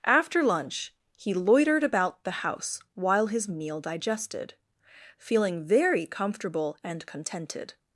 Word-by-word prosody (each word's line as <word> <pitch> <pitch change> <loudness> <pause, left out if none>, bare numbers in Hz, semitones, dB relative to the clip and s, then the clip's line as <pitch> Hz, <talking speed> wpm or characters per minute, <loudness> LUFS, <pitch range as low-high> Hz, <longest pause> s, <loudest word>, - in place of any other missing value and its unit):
After 320 +2 +5
lunch - - -1 0.2
he 200 - -4
loitered 275 +12 +5
about 195 -10 +1
the - - -4
house - - -3 0.2
while 195 +3 +3
his 220 0 -2
meal 155 -4 -6
digested, 220 - -5 0.6
feeling 200 -9 0
very 220 - +4
comfortable 195 -7 -4
and 165 -2 -8
contented. 155 +2 -8
195 Hz, 120 wpm, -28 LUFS, 165-230 Hz, 0.6 s, After